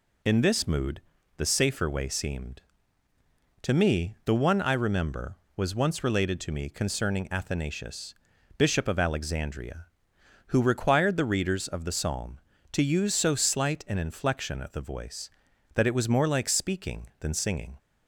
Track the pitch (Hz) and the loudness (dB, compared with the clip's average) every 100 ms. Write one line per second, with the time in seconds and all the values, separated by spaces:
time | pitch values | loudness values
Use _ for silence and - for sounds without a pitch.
0 | _ _ 107 110 165 - - 73 67 - | _ _ 2 4 4 2 0 0 -2 -6
1 | _ _ _ - 78 - 135 - 80 69 | _ _ _ -4 0 2 2 2 -2 -2
2 | 67 - 73 67 62 65 _ _ _ _ | -4 -4 -4 -6 -10 -14 _ _ _ _
3 | _ _ _ _ _ _ - 139 202 98 | _ _ _ _ _ _ 0 4 4 4
4 | 90 - - 117 147 196 131 131 117 98 | 0 -4 0 4 4 2 2 0 2 2
5 | 80 62 62 - _ - 92 104 147 160 | 0 -4 -8 -12 _ -4 -2 2 0 2
6 | 127 104 95 90 - 73 71 - 104 - | 0 2 2 -2 -4 -4 -4 -4 -4 0
7 | 104 95 92 92 - 90 76 - 58 - | 0 0 -2 -4 -2 -2 -2 -6 -10 -12
8 | - - _ _ _ - 151 - - 90 | -14 -18 _ _ _ 0 2 2 0 2
9 | 85 78 76 80 76 69 60 85 - _ | 2 0 -2 -2 -2 -6 -10 -12 -16 _
10 | _ _ _ - _ 131 120 120 - 139 | _ _ _ -20 _ 2 4 2 4 4
11 | 190 170 135 98 90 95 - 90 82 - | 4 2 2 2 2 -2 -2 -6 -4 -2
12 | 90 65 60 65 _ _ _ - 143 170 | -2 -4 -8 -14 _ _ _ 0 2 2
13 | 202 - 165 143 - 135 143 156 - 95 | 2 2 0 2 0 0 -2 -2 -4 -2
14 | 80 - 135 131 - 69 - 80 71 64 | -2 -2 -2 -2 -6 -8 -6 -8 -8 -10
15 | 62 - - _ _ _ _ - 113 127 | -10 -12 -14 _ _ _ _ 2 2 2
16 | 113 120 156 139 - - - 190 - 57 | 2 2 4 0 0 -2 -2 -6 -6 -10
17 | 57 _ 78 78 110 82 58 67 _ _ | -12 _ -4 -2 -2 -2 -6 -16 _ _